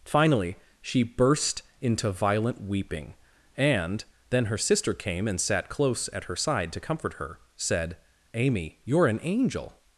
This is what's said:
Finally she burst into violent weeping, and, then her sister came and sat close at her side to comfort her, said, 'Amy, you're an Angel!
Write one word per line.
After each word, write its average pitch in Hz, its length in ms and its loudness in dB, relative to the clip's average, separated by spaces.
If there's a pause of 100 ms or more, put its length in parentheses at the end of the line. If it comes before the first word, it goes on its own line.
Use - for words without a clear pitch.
Finally 139 520 2 (240)
she - 220 0
burst 127 600 2 (160)
into 113 320 0
violent 107 500 0
weeping, 98 540 -6 (400)
and, 107 500 0 (240)
then 123 160 2
her 104 120 -2
sister 202 360 2
came 90 340 -4
and 92 120 -2
sat 92 300 -2
close 135 400 0
at 101 160 -8
her - 100 -6
side 95 400 -2
to - 80 -8
comfort 156 340 -4
her, 73 260 -10 (160)
said, 85 400 -2 (380)
'Amy, 113 500 0
you're 156 220 4
an 110 160 2
Angel! 185 580 -2 (160)